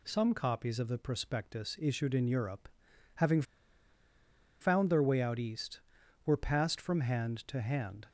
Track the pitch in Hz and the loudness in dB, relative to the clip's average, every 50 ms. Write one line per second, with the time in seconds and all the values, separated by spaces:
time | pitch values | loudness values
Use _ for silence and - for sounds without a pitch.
0 | _ - - 208 220 233 226 - - 127 120 - - 120 113 117 123 113 123 117 | _ -4 0 2 2 2 2 2 0 0 0 0 -2 -4 -2 -2 -2 -2 -4 -4
1 | - - 123 - - - 135 113 - - - 113 107 - - - 156 147 127 - | -4 -4 -4 -4 -4 -4 -4 -6 -6 -6 -8 -8 -8 -8 -8 -2 -2 -2 0 0
2 | 151 135 127 131 123 120 123 127 113 98 98 - _ - - _ _ _ - - | 0 0 2 2 2 2 2 0 0 -2 -6 -10 _ -20 -20 _ _ _ -20 -20
3 | - _ _ - 165 151 160 160 135 _ _ _ _ _ _ _ _ _ _ _ | -20 _ _ 0 2 4 4 2 2 _ _ _ _ _ _ _ _ _ _ _
4 | _ _ _ _ _ _ _ _ _ _ _ _ - 190 180 190 202 180 170 151 | _ _ _ _ _ _ _ _ _ _ _ _ 0 2 2 4 4 4 4 4
5 | 143 135 135 131 123 120 120 117 120 113 110 - - - - - _ _ _ - | 4 4 4 2 2 0 -2 -4 -4 -6 -6 -8 -10 -12 -12 -18 _ _ _ -20
6 | - - _ _ _ - 151 - - - 147 147 156 165 - - - - 175 170 | -20 -20 _ _ _ 0 0 2 2 0 2 2 2 0 -2 -6 -4 -2 0 0
7 | 135 117 127 120 117 117 117 110 - - - 131 107 117 143 139 113 95 98 104 | 2 2 0 0 0 -2 -4 -6 -8 -8 -6 -4 -2 -2 -2 -2 -4 -6 -8 -12
8 | 104 - | -16 -16